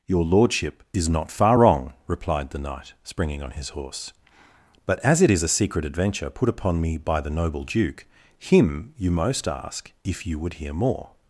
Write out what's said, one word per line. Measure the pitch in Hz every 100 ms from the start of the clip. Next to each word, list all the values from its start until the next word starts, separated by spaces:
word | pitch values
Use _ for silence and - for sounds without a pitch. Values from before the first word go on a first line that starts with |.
| -
"Your | 90
lordship | 82 95 117 - 78 _ _
is | 92 82
not | 80 76
far | - 107 123
wrong," | 117 71 65 - -
replied | 85 - 76 69
the | 73
knight, | 69 67 - _
springing | - - 80 71
on | 67
his | 71 65
horse. | 76 67 - - _ _ _ _ _ _ _ -
"But | 92
as | 123 160
it | 175
is | 92
a | 82
secret | - 95 85
adventure | 73 71 101 101 71
put | - 117
upon | 113 98 85
me | 82 78
by | 82 78
the | 76
noble | 78 82 76
duke, | 69 113 82 - - _ _ _
him | - 185 95 73 120 -
you | 92
most | 85 95 139 -
ask | 69 - - - _
if | 98 87 85
you | 76
would | 85
hear | 82 76
more." | 78 127 95 - _